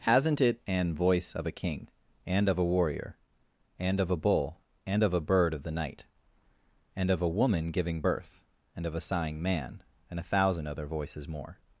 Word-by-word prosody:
Hasn't 140 +6 +5
it 120 -2 +4
an 90 -4 0
voice 90 +2 +2
of - - -4
a - - -2
king, - - -5 0.4
and 100 +2 +2
of 95 -2 +3
a 90 - +3
warrior, 85 -4 0 0.6
and 95 +2 0
of 95 -2 +1
a 90 - +3
bull, 80 - +1 0.2
and 100 +3 +2
of 95 -4 +3
a 90 - +3
bird 85 0 +3
of 75 - -7
the 80 - -5
night, 80 -4 -5 0.9
and 95 0 0
of 90 -2 +2
a 85 - +2
woman 90 -3 +2
giving 85 -3 -2
birth, - - -2 0.3
and 85 - -6
of 80 - -3
a 80 - -3
sighing 80 -4 0
man, 85 -8 -2 0.3
and 85 -1 -6
a - - -7
thousand 95 -5 +2
other 75 0 -6
voices 75 -1 -6
more?" 75 -5 -10
90 Hz, 200 wpm, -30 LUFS, 80-95 Hz, 0.9 s, Hasn't